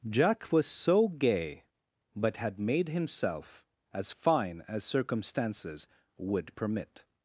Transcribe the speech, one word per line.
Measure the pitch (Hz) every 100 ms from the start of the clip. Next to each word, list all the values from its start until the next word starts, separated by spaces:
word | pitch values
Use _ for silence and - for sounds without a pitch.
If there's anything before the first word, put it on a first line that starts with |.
| 117
Jack | 107 170 226 -
was | 160
so | 151 - - 196 220
gay, | 156 127 95 80 71 _ _ _ _ _
but | - 110 -
had | 113 98
made | 104 151 175
himself | 165 165 - 98 80 - - _ _ _
as | 98 98
fine | - 165 156 95 85 -
as | 107
circumstances | - 139 127 117 - - 113 104 85 78 - _ _ -
would | 92 98 82
permit. | - 107 107 - - _ _